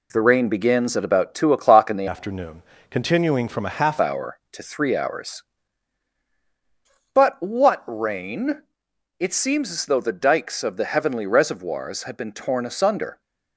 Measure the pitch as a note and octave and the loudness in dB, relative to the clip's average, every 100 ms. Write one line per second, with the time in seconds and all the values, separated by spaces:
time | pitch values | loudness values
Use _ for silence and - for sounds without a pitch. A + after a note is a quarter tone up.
0 | _ A2+ A2+ B2+ A#2+ G2+ A#2 B2 A#2+ A2+ | _ 2 4 4 2 0 0 0 0 -4
1 | F#2+ F#2+ F2+ - D#3+ C3+ - G#2+ G#2+ G2 | 2 2 2 0 2 2 8 8 8 -4
2 | G2 F2+ G#2 F#2+ E2 D#2+ _ - _ B2+ | -4 -6 -8 -10 -10 -14 _ -20 _ -6
3 | - E3+ E3+ C3+ A#2 - G2 - D3+ D3 | 0 2 2 0 -2 -4 -6 0 0 2
4 | D#2 C#2 B1 - _ - - - C#3+ F2+ | -2 -2 -8 -14 _ -20 -16 -4 -2 0
5 | C2+ - - - _ _ _ _ _ _ | -2 -6 -14 -16 _ _ _ _ _ _
6 | _ _ _ _ _ _ _ _ _ _ | _ _ _ _ _ _ _ _ _ _
7 | _ C4+ C4+ - F#3 A#3 C#4 G3 - A2 | _ 4 4 2 -8 4 4 4 -8 -4
8 | A2 G2 F#2 C3 C4+ - _ _ _ _ | -4 -4 -8 -6 -6 -6 _ _ _ _
9 | _ _ F3 - C4 D4 A3+ E3 - C3 | _ _ -6 -4 -2 -2 -4 -8 -2 0
10 | A2+ F#2 C3+ D#3+ - - A#2+ F#2+ G#2 D3 | 0 0 2 2 -2 -8 -6 -4 -2 -2
11 | C#3+ A#2+ G2 A#2+ D#3 G#2 F2 C#2+ C#2 G2 | -2 -4 0 2 0 -4 -8 -8 -8 -10
12 | - A#2+ A2 - - B2+ A#2+ - G3 G#3 | -12 -10 -12 -8 -4 -4 -4 0 0 0
13 | - - _ _ _ | -8 -10 _ _ _